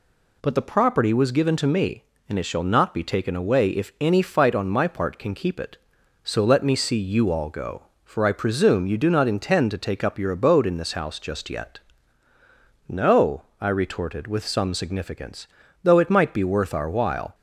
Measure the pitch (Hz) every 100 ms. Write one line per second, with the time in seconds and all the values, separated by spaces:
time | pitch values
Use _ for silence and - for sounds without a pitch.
0 | _ _ _ _ - 120 - - 254 247
1 | 110 117 131 131 160 160 143 180 127 -
2 | _ _ - 101 - 85 90 117 175 -
3 | 82 101 95 90 90 131 98 92 98 _
4 | 151 185 185 - 131 113 95 98 175 -
5 | 85 - 104 95 180 - - - _ _
6 | _ _ - 113 104 139 139 131 - 117
7 | 95 107 107 80 76 76 60 - _ _
8 | _ - 107 104 117 120 208 107 92 110
9 | 156 165 127 104 - 190 113 98 - 98
10 | 104 - 95 90 131 170 98 85 82 -
11 | 78 - - 76 - 58 - - _ _
12 | _ _ _ _ _ _ _ _ - 90
13 | 139 240 87 67 _ _ 101 98 92 -
14 | 85 76 104 107 - - 95 90 87 95
15 | 90 - 64 - - _ _ _ 170 175
16 | 165 196 165 107 92 101 98 80 78 104
17 | 107 62 50 -